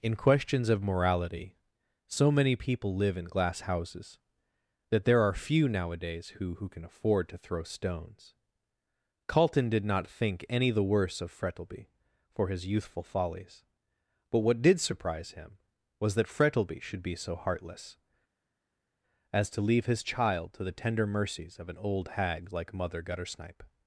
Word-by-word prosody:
In 115 0 0
questions 135 +1 +4
of 110 -3 +4
morality, 90 -2 0 0.5
so 145 +1 +5
many 140 -3 +5
people 105 -4 -3
live 100 -1 +1
in 90 - -6
glass 90 0 -1
houses, 85 -2 -6 0.7
that 110 -3 +2
there 120 -1 +7
are 100 -2 +4
few 150 - +3
nowadays 85 -4 -5
who 95 -5 -7
who 100 +1 -8
can 85 -3 -14
afford 95 +1 0
to 85 - -12
throw 85 -2 -6
stones. 90 +4 -8 0.9
Calton 150 -6 +4
did 110 -2 +1
not 95 -3 0
think 100 -6 -3
any 125 +1 +3
the 105 -3 +2
worse 95 -2 +1
of 85 - -7
Frettlby - - -8 0.4
for - - -1
his 90 -2 -5
youthful 105 +2 -3
follies. 90 -4 -5 0.6
But 115 - +3
what 115 +1 +3
did 180 +2 +8
surprise 80 - -3
him 100 - -18 0.4
was 105 -1 +1
that 115 0 +1
Frettlby 150 -10 +2
should 100 -3 -9
be 90 -1 -5
so 85 0 -6
heartless, - - -7 1.3
as 100 -1 +2
to 105 - -3
leave 115 +3 +3
his 120 -3 0
child 90 0 0
to - - -7
the 95 - -7
tender 110 -2 0
mercies 100 -4 -4
of - - -13
an 90 -1 -11
old 95 -1 -3
hag 90 -2 -3
like 85 -1 -6
Mother 90 -3 -5
Guttersnipe. 90 +1 -9
100 Hz, 160 wpm, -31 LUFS, 90-115 Hz, 1.3 s, did